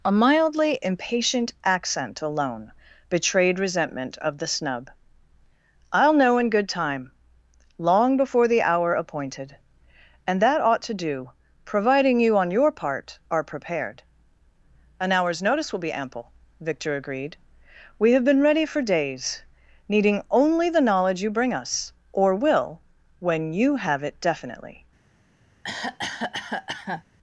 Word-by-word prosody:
A 195 - +1
mildly 305 +6 +4
impatient 235 +6 -1
accent 185 -4 -1
alone 135 -7 -4 0.4
betrayed 180 +1 +3
resentment 165 -9 -3
of 155 -2 -4
the 165 - -6
snub. 135 -6 -3 1.0
"I'll 290 +4 +6
know 255 -5 +6
in 240 -1 +2
good 210 -3 +1
time, 140 -8 -4 0.7
long 200 +10 +4
before 255 -3 +3
the 235 -1 +3
hour 170 -1 +2
appointed; 140 -3 -7 0.7
and 185 +1 -1
that 285 +8 +4
ought 230 0 +3
to 230 - -6
do, 145 - -6 0.3
providing 255 +4 +3
you 225 -3 +4
on 185 -2 +2
your 265 +11 +3
part - - -7
are - - 0
prepared." - - -8 1.0
"An 185 0 -1
hour's 180 -1 +1
notice 280 +6 0
will 200 -4 -5
be 160 - -3
ample," 125 -5 -9 0.3
Victor 155 -2 -4
agreed. 140 +3 -8 0.6
"We 225 +3 +5
have 265 -1 +4
been 280 +1 +5
ready 300 +2 +4
for 300 0 -3
days, 145 - -2 0.4
needing 205 -1 +3
only 325 +8 +4
the 320 -7 +3
knowledge 190 -1 +1
you 220 - -1
bring 240 +3 0
us, - - -4 0.2
or 195 -1 +3
will, 300 - +1 0.4
when 160 -3 -2
you 265 - +2
have 145 - -2
it 145 - -7
definitely." - - -6
195 Hz, 130 wpm, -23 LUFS, 160-245 Hz, 1.0 s, I'll